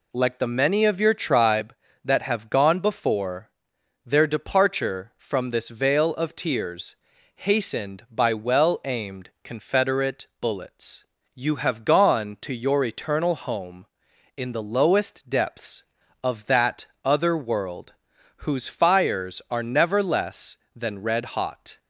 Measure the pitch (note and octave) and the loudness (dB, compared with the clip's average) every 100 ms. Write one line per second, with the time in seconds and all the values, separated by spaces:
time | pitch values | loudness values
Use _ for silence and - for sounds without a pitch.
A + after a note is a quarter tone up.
0 | _ B2 B2+ - A#2+ A#2+ D3 G3+ G#3+ F#3 | _ -2 -2 0 -2 2 2 4 2 2
1 | G#3+ A3 - C3 A#2 G#2+ G#2+ _ _ _ | 0 0 2 4 6 2 -2 _ _ _
2 | C3+ C3+ - A#2 A2 C3+ D3+ F3 G3 - | 0 0 0 -6 0 4 4 4 0 0
3 | C#3 G#2 F#2+ F2+ - _ _ _ _ _ | 0 0 -2 -6 -12 _ _ _ _ _
4 | A#2+ C#3+ D#3 D3+ - F#3+ G3 - A#2 F#2+ | 0 2 2 0 0 2 2 2 -4 -4
5 | G2 _ - C3+ B2 A#2 - A2+ C3+ C#3+ | -10 _ -4 -4 -2 -4 -4 -2 0 2
6 | E3 - D#3+ - E3 B2 F#2 F2 - - | 0 -2 -6 -4 -2 -2 -4 -8 -14 -18
7 | _ _ _ _ F#3+ G#3+ - B2 G2+ G2 | _ _ _ _ 0 0 0 -4 -6 -12
8 | - A2+ A#2+ A2 A2+ C3 D#3+ F3 C3+ B2 | -10 0 2 2 2 4 4 0 -4 -6
9 | G2+ G2 F#2 _ - A2+ - C3 C3 C3+ | -6 -10 -16 _ -14 -14 -2 0 0 0
10 | C3+ C3+ - _ A#2 G2 - _ - - | -2 -6 -20 _ -4 -4 -10 _ -10 -10
11 | _ _ _ B2+ C#3 C#3 C#3+ A2+ A2 E3+ | _ _ _ -6 -4 0 -2 -2 2 4
12 | G3 B2 G#2 G#2 - A#2+ B2+ C#3+ B2 - | 4 2 -2 -8 -8 -4 0 0 0 -4
13 | - D3+ E3+ E3 - A2 F2+ F2+ G2 _ | -4 -2 0 -2 -4 -6 -8 -14 -20 _
14 | _ _ _ - B2+ A2+ G#2+ A#2+ D#3 G3 | _ _ _ -10 -6 -6 -2 2 4 4
15 | G#3 - B2+ B2+ G2+ - - - _ _ | 0 -10 -2 0 0 -4 -10 -10 _ _
16 | _ _ B2+ A2+ - B2+ A#2+ - - _ | _ _ -6 -6 0 2 2 -2 -16 _
17 | C3 D3 E3+ E3 A#2 A2 F#2 F2+ - _ | 0 2 2 -2 -2 -2 -2 -8 -14 _
18 | _ _ _ _ - C3+ - - E3+ F#3+ | _ _ _ _ -4 -4 -4 2 4 4
19 | D#3 G2 F#2 - - A#2+ A#2 C3+ E3+ G3+ | 2 0 -4 -10 -6 -4 0 2 2 2
20 | G3 A#2+ F2+ - - - _ A#2+ A2+ G2+ | 2 0 -2 -6 -10 -10 _ -6 -6 -4
21 | G#2+ A2+ B2 - F2+ - - - | -2 -2 -2 -4 -4 -6 -18 -18